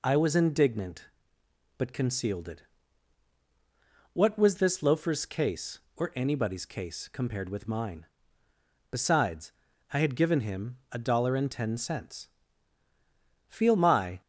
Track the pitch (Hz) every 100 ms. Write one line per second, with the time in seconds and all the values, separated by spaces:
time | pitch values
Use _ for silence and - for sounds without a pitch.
0 | 127 143 160 165 165 147 139 110 92 85
1 | - _ _ _ _ _ _ _ 127 -
2 | 127 123 113 92 85 80 _ _ _ _
3 | _ _ _ _ _ _ _ _ _ _
4 | _ 165 208 208 208 175 185 - 147 156
5 | - - - - 131 85 - - _ -
6 | 170 - 131 147 107 92 - - 87 -
7 | - - 123 107 92 98 - 110 113 82
8 | 80 _ _ _ _ _ _ _ _ 156
9 | - 160 104 82 - _ _ _ _ 143
10 | 151 123 165 156 107 95 113 123 _ 123
11 | 120 120 123 131 139 - 110 117 - 151
12 | - - - _ _ _ _ _ _ _
13 | _ _ _ _ _ - 226 214 175 127
14 | 92 92